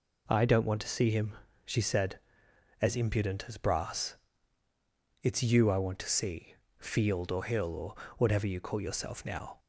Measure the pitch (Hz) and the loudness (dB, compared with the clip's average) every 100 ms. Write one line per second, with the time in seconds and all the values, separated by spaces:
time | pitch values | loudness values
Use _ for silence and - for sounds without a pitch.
0 | _ _ - 107 120 113 110 107 - - | _ _ 0 2 6 4 4 -2 -4 0
1 | 117 107 107 - - _ - 123 - 107 | 2 2 -2 -8 -20 _ -4 -2 0 0
2 | 95 - _ _ _ _ _ _ 113 123 | 0 -6 _ _ _ _ _ _ 0 0
3 | 113 110 101 98 - 110 101 82 82 - | 0 2 0 -2 -8 -4 0 0 -2 -6
4 | - - _ _ _ _ _ _ _ _ | -8 -10 _ _ _ _ _ _ _ _
5 | _ _ 127 - 117 120 110 95 95 90 | _ _ -4 0 4 6 6 4 0 -4
6 | - - 104 82 - - _ _ - - | -4 -2 -2 -6 -12 -20 _ _ -2 0
7 | 104 92 90 92 101 117 85 80 85 - | 2 0 -2 -4 -2 -2 -2 -4 -8 -10
8 | - - 113 104 101 90 - 107 90 - | -16 0 4 4 0 -4 -4 -4 -4 -6
9 | - - 98 95 - - | -8 -10 -8 -8 -10 -16